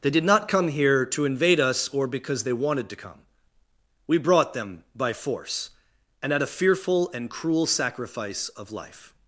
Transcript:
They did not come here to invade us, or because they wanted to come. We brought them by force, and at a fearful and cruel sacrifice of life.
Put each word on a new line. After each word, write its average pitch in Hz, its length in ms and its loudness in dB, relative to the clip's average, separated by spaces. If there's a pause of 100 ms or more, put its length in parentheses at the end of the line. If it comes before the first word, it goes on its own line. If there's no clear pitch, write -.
They 143 80 2
did 160 140 4
not 208 240 4
come 190 200 2
here 139 400 2
to 147 180 0
invade 151 340 4
us, 131 300 0
or 135 180 0
because 131 360 -4
they 127 100 0
wanted 131 360 -2
to 101 60 -12
come. 95 280 -16 (880)
We 160 100 2
brought 160 360 4
them 101 300 -8 (120)
by 123 180 -2
force, - 580 -6 (520)
and 143 100 -2
at 143 100 0
a 135 40 -2
fearful 180 680 2
and 120 160 -6
cruel 160 380 0
sacrifice 117 800 -4
of 107 220 -14
life. 98 420 -12 (160)